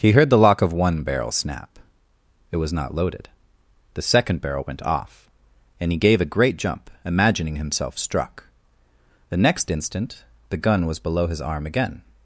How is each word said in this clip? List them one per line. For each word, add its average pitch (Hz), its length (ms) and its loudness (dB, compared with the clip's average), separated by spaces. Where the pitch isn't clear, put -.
He 107 120 6
heard 139 180 6
the 123 80 8
lock 104 240 6
of 85 100 0
one 85 300 0
barrel 65 280 -4
snap: - 460 -8
it 85 60 -4
was 80 160 -2
not 76 220 -4
loaded; 85 340 -4
the - 80 -8
second 104 400 0
barrel 69 240 -4
went 67 160 -10
off, - 480 -6
and 85 120 -2
he 85 80 -2
gave 107 200 4
a 87 60 2
great 104 320 0
jump, - 320 -6
imagining 87 520 0
himself 73 420 -6
struck. - 460 -6
The 87 80 -4
next 139 320 2
instant - 560 -6
the 95 80 -4
gun 92 300 2
was 80 100 -4
below 85 300 -2
his 82 120 -6
arm 76 280 -6
again. 117 340 -4